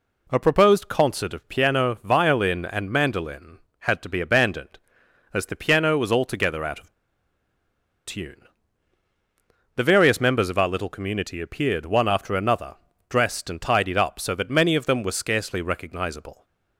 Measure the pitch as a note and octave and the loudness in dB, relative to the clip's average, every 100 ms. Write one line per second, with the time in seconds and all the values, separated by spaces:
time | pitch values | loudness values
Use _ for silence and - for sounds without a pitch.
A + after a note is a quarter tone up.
0 | _ _ _ C3 D#3 D3+ G#3 G3+ - - | _ _ _ 0 2 6 6 6 2 2
1 | C#3+ - F#2+ E2 _ - C3+ C3+ B2+ A2+ | 2 2 -8 -8 _ 0 2 2 0 -2
2 | G2 C3+ E3+ C3 F#2+ F2 E2+ G#2 G2 C3 | 2 4 4 4 2 0 -4 -6 -2 0
3 | D3 F#2+ D#2 C#2+ D#2+ E2 _ _ - G#2+ | 0 0 -6 -12 -18 -20 _ _ -4 -4
4 | G2 F2+ E2 B2+ A#2+ D#2+ C2+ - _ _ | -4 -6 2 4 4 0 -12 -20 _ _
5 | _ _ _ G2+ - - - D#3 D#3+ D3+ | _ _ _ -6 -6 -8 0 2 2 0
6 | A2 A#2 C3 G2+ F#2 D#2 D2+ C#2+ - _ | 2 0 0 -2 -2 -2 -6 -8 -16 _
7 | _ _ _ _ _ _ _ _ _ _ | _ _ _ _ _ _ _ _ _ _
8 | - G#2 E2 - _ _ _ _ _ _ | -14 -10 -12 -14 _ _ _ _ _ _
9 | _ _ _ _ _ _ _ - B2 G3 | _ _ _ _ _ _ _ -4 4 6
10 | D#3+ A2+ B2 B2+ F#2 F#2 F#2 F#2 G2 - | 6 4 2 2 0 0 0 -2 -6 -6
11 | G2 G#2 F2+ E2+ E2 - C#3+ F2 D#2+ A2+ | -6 -6 -6 -10 -12 -4 -2 -2 0 0
12 | A2+ G2 - G2 G#2+ A2+ C#2 - _ _ | 2 0 -2 -2 0 -2 -4 -18 _ _
13 | _ B2 A#2 - - E2+ - A2+ F#2 F#2 | _ 0 0 -2 -10 -10 0 0 0 0
14 | E2 - - F#2 G2+ C#3+ E3+ D#3 C3+ B2 | -2 -4 -6 -6 -2 0 2 0 0 -2
15 | G2 - - A2 - F#2 E2+ F2 E2+ F2 | -2 -4 -2 -2 -2 -6 -4 -6 -8 -6
16 | F2+ D2+ - - _ _ _ | -6 -8 -16 -20 _ _ _